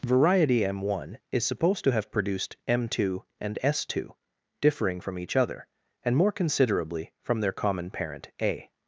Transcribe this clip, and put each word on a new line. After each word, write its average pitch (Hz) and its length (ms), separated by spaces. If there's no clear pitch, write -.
Variety 131 600
m 98 160
one 98 380
is 123 140
supposed 170 380
to 135 80
have 113 180
produced 98 560
m 120 220
two 95 360
and 104 200
s 143 220
two, - 300
differing 98 400
from 92 180
each 90 180
other, 113 300
and 123 120
more 185 140
considerably 95 840
from 113 180
their 101 120
common 92 380
parent 76 400
(A). 104 300